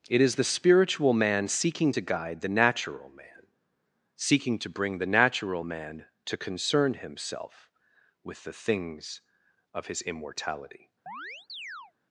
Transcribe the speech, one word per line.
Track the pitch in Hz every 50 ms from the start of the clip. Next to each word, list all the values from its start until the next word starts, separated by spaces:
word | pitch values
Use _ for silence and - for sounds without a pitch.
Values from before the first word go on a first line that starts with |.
| _ -
It | 120 123
is | 135 127 117
the | - 123
spiritual | - - - - 175 180 185 185 - - - 151 135 120
man | 110 110 104 101 101 101
seeking | 98 - - - 170 156 - 165 147
to | - 123
guide | 92 - 95 82 82 82 85 80
the | 98 95
natural | 98 110 117 120 120 - - - 71 67 67 67
man, | - - - - - - _ _ _ _ _ _ _ _ _ _ _ _ _ _ _
seeking | - - - 147 135 - 127 113 104
to | - 95
bring | 82 98 98 98 98 87
the | 92
natural | 92 101 110 123 127 - - 110 98 92 85
man | 82 85 82 80 78 78 78 80 78 _ _ _ _
to | - -
concern | - - 104 92 90 - - - 147 143 135 113
himself | - - 78 71 - - - - - - - - - - _ _ _ _ _ _ _ _ _ _ _
with | _ 90 82 - -
the | 80
things | 78 - - - 107 95 87 82 78 76 - - - - _ _ _ _ _ _ _ _ _ _
of | - 87 -
his | - 87 -
immortality. | - 101 85 80 76 71 71 - - 87 78 71 69 - - - - _ _ _ _ 784 960 1077 1077 - - - _ _ - - - - - - 960 807 _ _ _ _